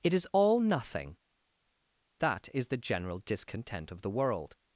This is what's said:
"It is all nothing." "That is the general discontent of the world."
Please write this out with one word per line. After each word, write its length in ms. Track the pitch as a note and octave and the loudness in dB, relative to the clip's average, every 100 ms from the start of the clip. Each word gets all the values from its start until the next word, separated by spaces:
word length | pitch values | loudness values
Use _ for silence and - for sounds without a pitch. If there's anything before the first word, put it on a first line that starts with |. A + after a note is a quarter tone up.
"It 100 | F3 | 2
is 140 | F3+ - | 2 2
all 280 | F#3+ G3+ A#3 | 4 6 6
nothing." 580 | A3+ D#3+ - - C#2 E2+ _ _ _ _ _ _ _ _ _ _ | 4 2 -2 -8 -8 -14 _ _ _ _ _ _ _ _ _ _
"That 300 | D#3+ F#2+ - | -2 -2 -4
is 140 | C3+ B2 | -4 -2
the 100 | B2+ | -4
general 420 | - F#2+ F2+ F2+ | -2 -2 -2 -6
discontent 720 | - G#2+ - F2 - F2+ D#2 | -4 -4 -4 -8 -6 -8 -8
of 100 | F2 | -6
the 80 | G2+ | -4
world." 480 | G#2+ C3+ G2 D2 - _ | 0 0 0 -6 -16 _